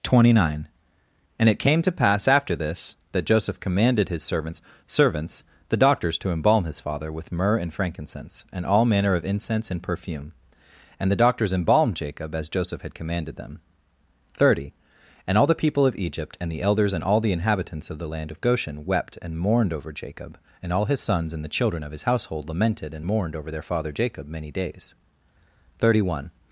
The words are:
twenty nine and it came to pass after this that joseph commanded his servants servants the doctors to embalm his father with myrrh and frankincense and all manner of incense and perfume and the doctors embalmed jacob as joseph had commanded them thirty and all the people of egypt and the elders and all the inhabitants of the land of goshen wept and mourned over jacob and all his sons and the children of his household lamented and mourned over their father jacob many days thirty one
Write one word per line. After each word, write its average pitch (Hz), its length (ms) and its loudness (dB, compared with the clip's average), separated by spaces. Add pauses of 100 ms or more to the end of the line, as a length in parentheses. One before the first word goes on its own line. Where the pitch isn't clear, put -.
twenty 117 340 6
nine 76 300 0 (680)
and 113 100 4
it 107 120 2
came 151 240 4
to 180 80 2
pass 104 360 2
after 135 280 2
this 78 420 -6 (140)
that 87 140 -2
joseph 110 340 2
commanded 104 500 0
his 82 140 -4
servants 82 380 -6 (260)
servants 82 560 0 (260)
the 113 80 0
doctors 117 420 2
to 95 120 -2
embalm 92 340 4
his 78 140 -6
father 78 320 -6
with 78 200 -10
myrrh 98 260 0
and 87 160 -4
frankincense 80 760 -8
and - 140 -8
all 104 180 4
manner 101 320 2
of 85 80 -2
incense 104 480 -4
and 87 100 -4
perfume 78 520 -6 (680)
and 95 120 2
the 98 100 2
doctors 117 320 2
embalmed 104 420 2
jacob 78 380 -8
as 80 160 -6
joseph 87 320 -4
had 78 140 -10
commanded 82 400 -6
them 76 260 -14 (720)
thirty 95 400 2 (540)
and 95 100 4
all 127 100 6
the 165 80 4
people 147 300 2
of 131 100 2
egypt 82 440 -6
and 85 100 -4
the 82 120 -4
elders 101 320 4
and 80 100 -4
all 101 160 2
the 107 120 0
inhabitants 90 580 -2
of 78 80 -8
the 80 100 -6
land 80 240 -6
of - 80 -14
goshen 76 460 -2
wept 92 340 -2
and 80 180 -6
mourned 98 360 2
over 76 180 -8
jacob - 460 -12 (240)
and 87 100 -4
all 101 140 2
his 135 160 0
sons 82 320 0
and 78 100 -6
the 78 120 -8
children 85 280 0
of 73 80 -10
his 78 120 -12
household 82 440 -2
lamented 82 460 -2
and 78 120 -8
mourned 92 300 -2
over 78 160 -8
their 78 120 -6
father 78 280 -2
jacob 76 380 -4
many 78 240 -8
days - 420 -6 (840)
thirty 107 300 4
one 73 200 -4 (220)